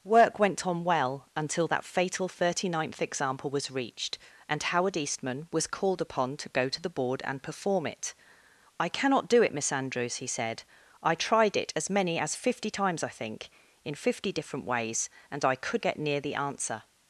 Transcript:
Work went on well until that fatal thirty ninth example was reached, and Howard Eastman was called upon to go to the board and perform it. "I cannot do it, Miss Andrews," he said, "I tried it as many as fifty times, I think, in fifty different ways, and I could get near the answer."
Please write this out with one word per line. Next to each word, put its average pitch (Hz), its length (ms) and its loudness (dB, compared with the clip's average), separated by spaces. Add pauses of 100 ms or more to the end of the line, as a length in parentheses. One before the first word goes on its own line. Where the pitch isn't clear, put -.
Work 226 360 8
went 196 260 2
on 175 180 0
well 139 520 2
until 156 320 0
that - 180 0
fatal 185 420 -2
thirty 175 400 0
ninth 160 360 -2
example 135 480 -2
was 139 180 -2
reached, - 480 -6 (320)
and 151 140 0
Howard 180 340 2
Eastman 143 540 -4
was 160 160 0
called 190 340 0
upon 139 360 -2
to - 120 -12
go 131 200 0
to - 120 -6
the 175 80 -6
board 131 340 -2
and 135 200 -6
perform 185 420 -2
it. - 300 -8 (640)
"I 170 100 0
cannot 269 400 2
do 233 140 8
it, - 100 2
Miss 147 180 -2
Andrews," 131 440 -2
he 135 100 -8
said, 113 380 -4 (400)
"I 156 100 4
tried 220 420 4
it - 200 0
as 156 120 -2
many 185 300 0
as 147 180 -2
fifty - 360 -2
times, 185 320 0
I 127 60 -4
think, - 420 -10 (340)
in 143 80 -4
fifty - 380 -2
different 151 340 -6
ways, 113 420 -2 (220)
and 143 160 -2
I 131 80 6
could - 320 -2
get - 160 0
near 147 240 0
the 143 140 -6
answer." 123 480 -4 (260)